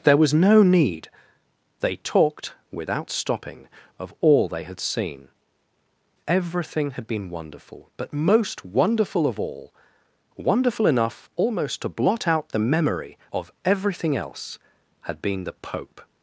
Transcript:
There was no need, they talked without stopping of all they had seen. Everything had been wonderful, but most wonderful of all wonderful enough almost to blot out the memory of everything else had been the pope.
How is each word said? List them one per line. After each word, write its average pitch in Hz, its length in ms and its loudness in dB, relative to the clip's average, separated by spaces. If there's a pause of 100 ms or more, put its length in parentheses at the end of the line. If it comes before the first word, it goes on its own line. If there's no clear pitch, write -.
There 147 140 6
was 147 160 4
no 202 300 6
need, 156 460 2 (680)
they 92 180 -4
talked - 560 0 (180)
without 95 380 -6
stopping - 580 -6 (320)
of 92 220 -10
all 139 260 6
they 82 160 -6
had 92 160 -12
seen. 71 500 -6 (960)
Everything 170 640 -2
had 123 160 -10
been 101 220 -4
wonderful, 76 680 -12
but - 160 -8
most 185 520 2
wonderful 165 600 0
of 107 120 -4
all 69 320 -8 (640)
wonderful 226 500 0
enough 117 480 0
almost 190 460 -2
to 107 80 -4
blot 151 380 -2
out 160 220 0
the 110 100 -2
memory 107 580 0 (160)
of 90 180 -6 (140)
everything 190 520 0
else - 420 -8 (440)
had 78 180 -8
been 98 240 -4
the 82 80 -8
pope. - 480 -12 (220)